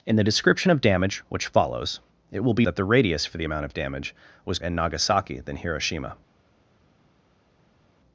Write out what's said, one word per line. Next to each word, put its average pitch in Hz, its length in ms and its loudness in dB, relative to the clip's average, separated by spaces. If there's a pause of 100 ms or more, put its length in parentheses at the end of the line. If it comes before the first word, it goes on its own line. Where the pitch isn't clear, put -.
In 117 100 2
the 107 80 6
description 175 480 2
of 147 100 4
damage 95 480 2
which - 180 -6
follows, 62 520 0 (320)
it 95 100 -6
will 117 120 2
be 113 120 4
that 87 100 0
the 98 100 0
radius 101 400 2
for - 120 -12
the 82 80 -4
amount 76 220 -4
of 71 80 -12
damage 69 400 -8 (320)
was 92 140 -4
in 85 180 -4
Nagasaki 82 640 0
than 71 160 -8
Hiroshima. 78 600 -6 (2000)